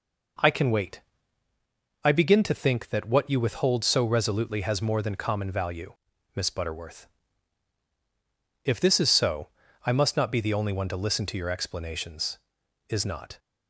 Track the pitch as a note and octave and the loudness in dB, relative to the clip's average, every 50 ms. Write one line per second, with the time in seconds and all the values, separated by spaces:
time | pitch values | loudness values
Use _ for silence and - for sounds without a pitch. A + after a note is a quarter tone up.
0 | _ _ _ _ _ _ _ - - D#3 D3+ - D3+ B2+ A2 G#2+ F#2+ - - - | _ _ _ _ _ _ _ 2 2 2 4 4 2 2 2 0 0 -4 -10 -20
1 | _ _ _ _ _ _ _ _ _ _ _ _ _ _ _ _ _ _ _ _ | _ _ _ _ _ _ _ _ _ _ _ _ _ _ _ _ _ _ _ _
2 | - D3 D3 D#3+ E3 C#3 G3 G#3+ G#3 - A2 - - C3+ B2+ A#2 - - - G#2+ | 2 4 4 4 6 6 6 6 6 2 -2 2 2 2 2 2 -2 -2 -4 -4
3 | - A2 A#2 C#3+ - - C#3 B2 A#2 A2 - - - C3 B2 A#2+ - - - C#3 | 0 2 2 2 2 2 0 0 0 0 0 0 0 0 0 2 0 2 2 2
4 | A#2+ A2 A#2 A#2 A2 - G2 G#2+ A2+ - G#2+ G#2+ F2+ G#2 G#2+ F#2 A2 A2 A2 A2 | 2 4 2 2 2 0 0 -2 -2 -2 -4 -4 -2 -2 -2 0 0 0 0 0
5 | G2+ G#2+ G2+ - - - A2 G2+ G2 F#2+ F#2 G2+ F2+ F2 F2 E2 E2 - - _ | 0 -2 -4 -4 -2 -4 -2 -2 -4 -4 -4 -4 -4 -4 -6 -8 -12 -12 -16 _
6 | _ _ _ _ _ _ _ G2+ F#2 - - F#2 F2 E2 D#2+ D#2+ E2+ D#2+ - - | _ _ _ _ _ _ _ -4 -4 -4 -4 -4 -4 -4 -6 -8 -12 -14 -16 -18
7 | - _ _ _ _ _ _ _ _ _ _ _ _ _ _ _ _ _ _ _ | -20 _ _ _ _ _ _ _ _ _ _ _ _ _ _ _ _ _ _ _
8 | _ _ _ _ _ _ _ _ _ _ _ _ _ - B2 - - F#3 - - | _ _ _ _ _ _ _ _ _ _ _ _ _ -2 0 2 2 2 4 4
9 | E3 B2 - - A#2+ F#2 D#2 D2 - _ _ _ _ _ _ _ - B2 B2 C3+ | 2 2 2 2 2 0 -2 -4 -8 _ _ _ _ _ _ _ -2 0 2 2
10 | D3 C#3+ - D#3 C3 A2 A#2+ A#2+ G2+ G#2+ G#2 G#2 G#2+ G#2 G2 F#2+ G2 F#2 F#2 F2+ | 2 2 2 0 -2 0 0 -2 0 0 0 0 0 -2 -2 -2 -2 -4 -4 -2
11 | F#2+ G#2+ - - G#2+ - - F#2+ F2 F2 F2+ - - - - F2 E2 E2 D#2+ - | -2 -2 -2 -2 -4 -4 -4 -4 -4 -4 -4 -4 -6 -8 -8 -8 -8 -6 -8 -8
12 | - E2+ D#2+ D#2 - - - _ _ _ _ _ _ _ _ _ _ _ A2+ G#2 | -10 -10 -8 -6 -6 -6 -6 _ _ _ _ _ _ _ _ _ _ _ -4 -2
13 | - G#2 E2+ - - - - - _ _ _ _ _ | -2 -4 -4 -6 -10 -16 -20 -20 _ _ _ _ _